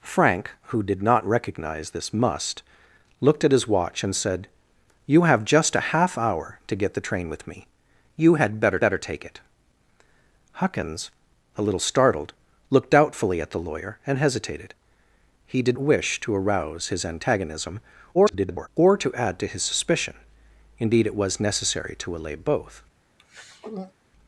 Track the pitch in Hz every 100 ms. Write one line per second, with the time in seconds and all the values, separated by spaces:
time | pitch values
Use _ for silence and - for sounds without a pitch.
0 | - - 143 90 - - - 113 101 95
1 | 104 120 98 117 - - 80 78 78 85
2 | - 107 120 71 - - _ _ _ _
3 | _ _ 127 151 151 131 107 98 87 -
4 | 101 95 107 90 95 _ _ _ _ _
5 | - 151 170 120 107 151 160 - - 156
6 | 175 - 113 85 - - - 101 98 -
7 | - 98 85 76 - 95 - _ _ _
8 | _ - 165 160 110 107 107 92 101 95
9 | - 76 - - _ _ _ _ _ _
10 | _ _ _ _ _ - 185 - 78 78
11 | - _ _ _ _ - 104 92 - 139
12 | 131 80 - _ _ _ _ 135 - 147
13 | 147 - 101 87 78 87 82 78 92 110
14 | - 135 147 120 - 76 - - _ _
15 | _ _ _ _ _ 131 123 127 139 110
16 | - - - 98 95 98 76 82 - 90
17 | 87 82 - 110 80 78 - 98 _ -
18 | - 175 208 - 95 90 - - 180 196
19 | 135 120 113 87 104 90 - - - 165
20 | - - _ _ _ _ _ _ 113 117
21 | 107 101 98 - 104 - - - - -
22 | - 85 78 76 147 123 76 - _ _
23 | _ _ _ - - - 220 208 185 _
24 | _ _